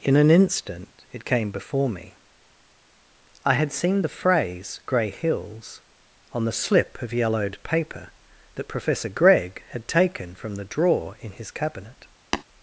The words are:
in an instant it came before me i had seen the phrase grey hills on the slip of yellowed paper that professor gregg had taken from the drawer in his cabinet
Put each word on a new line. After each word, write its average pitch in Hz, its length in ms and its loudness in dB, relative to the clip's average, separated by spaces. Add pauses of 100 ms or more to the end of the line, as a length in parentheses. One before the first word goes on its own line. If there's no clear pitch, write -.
in 135 120 4
an 151 160 8
instant 160 800 2
it - 180 -12
came 113 220 0
before 135 360 -2
me 92 280 -8 (1300)
i 139 80 2
had 143 180 0
seen 196 300 0
the 165 80 -2
phrase 98 800 -2
grey 113 240 0
hills 107 720 -6 (500)
on 113 140 -2
the 113 80 -2
slip - 480 0
of 117 100 -8
yellowed 110 520 0
paper 151 500 -4 (420)
that 135 140 -8
professor 117 400 -4
gregg 110 520 4 (100)
had 117 180 -8
taken 165 460 0
from 107 200 -8
the 101 80 -6
drawer 107 560 0
in 104 120 -10
his - 200 -14
cabinet 117 560 -8 (560)